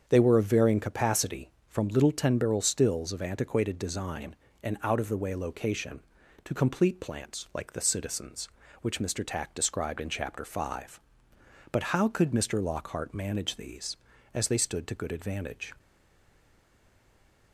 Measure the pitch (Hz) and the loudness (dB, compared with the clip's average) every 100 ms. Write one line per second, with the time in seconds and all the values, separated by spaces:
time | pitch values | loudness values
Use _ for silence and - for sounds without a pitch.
0 | _ 123 120 117 101 113 113 107 101 - | _ 6 8 6 6 6 6 4 0 0
1 | 117 107 - 65 - _ _ - 104 117 | 0 2 -2 -4 -8 _ _ -2 2 4
2 | 147 151 135 123 117 104 - - 127 82 | 4 4 2 2 2 2 0 4 4 4
3 | 80 95 90 98 127 113 101 87 92 92 | -4 -6 -6 -4 0 0 0 -2 -6 -4
4 | 92 78 73 - _ _ 113 107 107 113 | -6 -8 -10 -14 _ _ -6 -4 0 0
5 | 104 101 95 92 87 - 110 104 - 71 | 0 -2 -2 -4 -6 -2 -2 -2 -6 -12
6 | _ _ - - - 143 131 - 180 180 | _ _ -20 -20 -2 4 4 4 2 2
7 | - 71 - - - - - - - 98 | -10 -10 -10 -14 -8 -8 -8 -2 -2 -2
8 | 80 - - - - _ - - 117 - | -4 -8 -10 -12 -14 _ -20 -6 -6 -2
9 | 98 - 101 82 73 - - - 78 76 | -4 -4 -4 -4 -6 -4 -2 -2 -4 -4
10 | 80 - 67 - 71 - 73 64 - - | -6 -6 -6 -8 -8 -6 -4 -6 -10 -20
11 | _ _ _ _ - - - 117 - 170 | _ _ _ _ -20 -20 -4 -2 0 2
12 | 220 - 160 117 - 107 90 78 - - | 2 2 2 2 0 0 0 -4 -6 -8
13 | - 101 98 104 87 - 65 60 - - | -6 -6 -4 -4 -4 -8 -14 -10 -12 -12
14 | _ - _ 120 - 120 - 87 82 - | _ -20 _ -4 0 0 0 -2 -4 -8
15 | 82 85 101 98 82 - - - _ _ | -6 -6 -6 -6 -6 -10 -14 -16 _ _
16 | _ _ _ _ _ _ _ _ _ _ | _ _ _ _ _ _ _ _ _ _
17 | _ _ _ _ _ | _ _ _ _ _